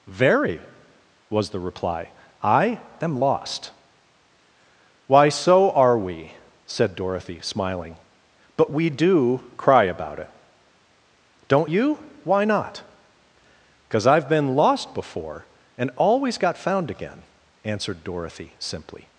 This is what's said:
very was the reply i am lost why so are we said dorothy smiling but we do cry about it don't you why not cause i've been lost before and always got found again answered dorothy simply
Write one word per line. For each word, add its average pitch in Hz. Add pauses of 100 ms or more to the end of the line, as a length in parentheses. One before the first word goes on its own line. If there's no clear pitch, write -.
very 127 (680)
was 107
the 98
reply 87 (300)
i 143 (220)
am 147
lost - (1400)
why 143
so 185
are 123
we 85 (320)
said 104
dorothy 92
smiling 90 (600)
but -
we 165
do 139 (160)
cry 127
about 80
it 85 (1160)
don't 151
you 254 (260)
why 196
not 214 (1040)
cause 110
i've 147
been 143
lost 226
before 80 (320)
and 123
always 240
got 175
found 175
again 82 (420)
answered 104
dorothy 85
simply - (100)